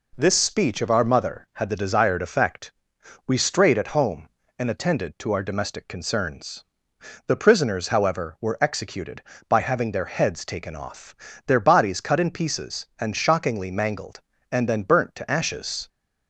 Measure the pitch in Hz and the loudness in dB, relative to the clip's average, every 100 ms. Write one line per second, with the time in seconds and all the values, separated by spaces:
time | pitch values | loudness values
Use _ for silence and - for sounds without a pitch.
0 | _ - 165 - - - 156 - 113 113 | _ 0 2 2 0 0 0 0 2 2
1 | 117 123 92 - _ - 107 104 98 107 | 4 4 2 -8 _ -6 -4 -2 0 4
2 | 110 90 87 - 104 - - _ _ _ | 4 2 -2 0 0 -2 -20 _ _ _
3 | - - - 131 - - 190 107 98 151 | -20 -14 -2 -2 0 4 4 4 0 0
4 | 123 80 - _ _ - 123 107 175 143 | 0 -2 -14 _ _ -6 -4 -2 -2 -2
5 | 90 - 110 98 101 98 101 - - 90 | -4 -6 -4 -2 -2 -4 -4 -8 -12 -10
6 | - 110 87 69 - - _ _ _ _ | -4 -2 -2 -8 -16 -16 _ _ _ _
7 | - - - 127 - 220 123 95 - 113 | -20 -16 -4 4 6 6 4 -2 0 2
8 | 98 90 82 - 110 - 147 - 104 98 | 2 -2 -8 -6 -6 -2 -2 -2 -8 -8
9 | 87 - - - _ 113 117 123 113 95 | -10 -12 -18 -20 _ 2 2 -2 -2 -2
10 | 85 - 123 85 - 90 85 78 65 - | -6 0 0 0 -8 -10 -10 -12 -12 -14
11 | - _ - - - 127 104 170 104 90 | -20 _ -20 -14 0 4 6 6 4 -2
12 | - 151 170 175 160 - - - - _ | -2 0 0 -2 -4 -4 -8 -12 -14 _
13 | 113 104 - 160 143 110 92 95 107 104 | -6 -2 2 2 0 -4 -4 -2 -2 -4
14 | 92 - _ _ _ 127 117 110 98 165 | -12 -18 _ _ _ -2 0 0 2 2
15 | - - - 151 - - - - - _ | 2 -8 -4 -2 -2 -6 -8 -10 -12 _
16 | _ _ | _ _